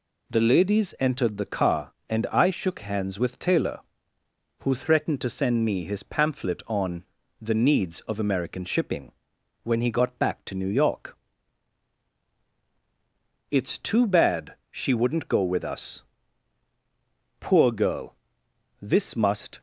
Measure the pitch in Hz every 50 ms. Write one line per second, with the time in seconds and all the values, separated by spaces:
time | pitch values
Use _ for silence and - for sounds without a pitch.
0 | _ _ _ _ _ _ 117 113 117 113 127 160 185 180 208 220 208 - - -
1 | 135 131 127 - 127 113 107 98 104 - - - 147 113 82 76 71 - _ _
2 | _ _ 113 110 107 - - 120 151 190 180 - - 185 - - 104 101 101 101
3 | 95 95 92 98 117 123 - _ - 175 185 156 101 73 - - _ _ _ _
4 | _ _ _ _ _ _ _ _ _ _ _ _ - 139 131 131 - - 156 151
5 | 151 - 151 131 - 120 - - 143 123 120 117 113 113 101 92 85 90 101 98
6 | - _ - - 151 156 - - - 92 87 - - - 113 101 95 90 87 85
7 | - _ _ _ _ _ _ _ 113 110 110 110 117 143 151 123 95 82 82 -
8 | - - 107 104 104 104 98 90 85 85 - 92 90 - - 165 156 _ 92 71
9 | 67 60 _ _ _ _ _ _ _ _ _ _ _ 113 117 117 120 120 107 120
10 | 127 - _ _ 143 110 - _ _ - 95 92 95 95 104 131 151 135 67 -
11 | _ - - _ _ _ _ _ _ _ _ _ _ _ _ _ _ _ _ _
12 | _ _ _ _ _ _ _ _ _ _ _ _ _ _ _ _ _ _ _ _
13 | _ _ _ _ _ _ _ _ _ _ - 135 - - - - - - - 233
14 | 247 208 175 170 147 104 90 80 78 76 - _ _ _ - - - - 127 110
15 | 120 127 143 165 - _ 123 104 95 90 90 87 78 76 69 - - - - -
16 | _ _ _ _ _ _ _ _ _ _ _ _ _ _ _ _ _ _ _ _
17 | _ _ _ _ _ _ _ _ - - 190 170 139 123 113 101 107 92 82 69
18 | 65 - _ _ _ _ _ _ _ _ _ _ _ _ _ _ 110 104 135 202
19 | - - - 120 110 101 104 - - - - -